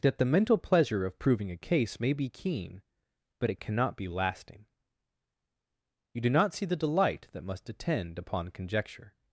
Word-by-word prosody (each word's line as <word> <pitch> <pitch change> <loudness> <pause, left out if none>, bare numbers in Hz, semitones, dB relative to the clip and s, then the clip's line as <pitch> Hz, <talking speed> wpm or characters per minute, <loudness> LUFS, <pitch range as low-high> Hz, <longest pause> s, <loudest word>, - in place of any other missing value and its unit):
"That 140 - +4
the 130 - +3
mental 200 - +5
pleasure 125 - +3
of 95 0 -7
proving 105 -8 +2
a 85 - -9
case 125 - 0
may 125 +5 +2
be 140 -3 -3
keen." 100 - -6 0.6
"But - - +1
it - - -4
cannot 120 +4 -1
be 95 - -6
lasting. 95 +3 -4 1.5
You 120 - -6
do 120 - +3
not 160 +11 +4
see 200 - -3
the 180 -1 -1
delight 160 +5 +1
that - - -10
must 95 0 -9
attend 85 -2 -3
upon 90 0 -5
conjecture. 105 +4 -5
115 Hz, 175 wpm, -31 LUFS, 95-150 Hz, 1.5 s, mental